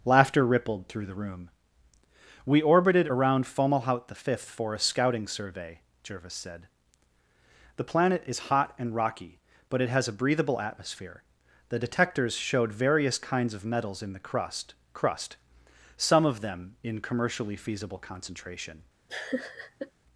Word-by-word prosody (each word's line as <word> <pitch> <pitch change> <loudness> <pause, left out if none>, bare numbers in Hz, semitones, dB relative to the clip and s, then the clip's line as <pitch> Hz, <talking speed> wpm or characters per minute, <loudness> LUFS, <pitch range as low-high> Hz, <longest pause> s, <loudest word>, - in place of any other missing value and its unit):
Laughter 135 +2 +7
rippled 110 -6 0
through 110 -2 -7
the 95 - -11
room. 95 -3 -10 1.0
"We 145 +3 +6
orbited 180 +2 +7
around 130 0 +3
Fomalhaut 130 -2 0
the - - -13
Fifth - - -4
for 110 -2 -5
a - - -8
Scouting 125 -4 +2
Survey," 90 -5 -9 0.2
Jervis - - -12
said. 85 0 -11 1.1
"The - - -4
planet 175 +1 +3
is 125 +1 -6
hot 140 0 +3
and 120 -3 -5
rocky, 110 -7 -3 0.3
but 130 - 0
it 125 - +2
has 130 -1 +2
a 115 -4 -7
breathable 150 +3 +1
atmosphere. - - -9 0.5
The 120 - -1
detectors 125 0 +1
showed 115 -5 0
various 135 +3 +3
kinds 120 -4 -2
of 105 - -12
metals 110 -4 -4
in 100 -2 -8
the 95 - -13
crust - - -5 0.2
crust, - - -2 0.6
some 160 - +6
of 130 -8 0
them 95 -1 -9
in 110 -2 -6
commercially 120 -3 -3
feasible 105 -2 -8
concentration. 90 -3 -12
120 Hz, 140 wpm, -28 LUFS, 100-135 Hz, 1.1 s, Laughter